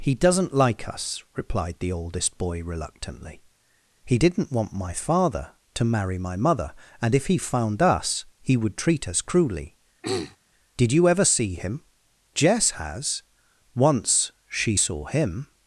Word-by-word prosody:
"He 140 -2 0
doesn't 180 +5 +3
like 135 -5 +2
us," - - -6
replied 85 +1 -5
the 90 - -5
oldest 85 0 -3
boy 85 -2 -5
reluctantly. 85 -2 -11 0.6
"He 125 - +1
didn't 170 +5 +2
want 115 -6 -3
my 90 -3 -7
father 175 - 0 0.2
to - - -1
marry 100 -5 -1
my 90 0 -7
mother, - - 0 0.3
and 120 +2 0
if 135 -1 +3
he 185 - +2
found 115 -9 -2
us - - +2 0.2
he 130 - +2
would 110 -2 -2
treat 165 - 0
us 90 +2 +2
cruelly." 155 - -1 1.0
"Did 120 -2 +2
you 170 +4 +6
ever 175 +3 +5
see 110 - +4
him?" 85 - -8 0.5
"Jess - - +5
has. - - -5 0.5
Once 130 -4 +4 0.2
she - - -1
saw 75 - +2
him." 130 - -3
115 Hz, 150 wpm, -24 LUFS, 90-150 Hz, 1.0 s, you